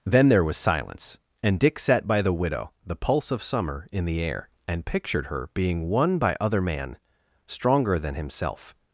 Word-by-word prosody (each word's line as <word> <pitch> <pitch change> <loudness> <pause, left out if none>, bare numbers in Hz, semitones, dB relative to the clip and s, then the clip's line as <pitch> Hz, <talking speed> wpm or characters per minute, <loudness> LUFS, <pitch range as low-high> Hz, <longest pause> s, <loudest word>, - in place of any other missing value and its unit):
Then 130 +2 +7
there 100 -8 +7
was 80 -1 0
silence, - - -1 0.3
and 100 -3 +2
Dick 145 +2 +4
sat 130 -6 +3
by 105 -2 +3
the 95 -2 +1
widow, 85 -2 -3
the - - -6
pulse - - 0
of - - -2
summer 70 +5 -3
in 95 -3 -3
the 85 0 -2
air, 85 - -5 0.2
and 85 -1 -5
pictured - - -2
her 60 - -7
being 90 -3 -1
won 150 - +3
by - - +2
other 110 -2 +1
man, 70 -8 -4 0.5
stronger 125 - +2
than 75 -2 -5
himself. 75 -2 -6
90 Hz, 190 wpm, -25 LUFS, 80-110 Hz, 0.5 s, Then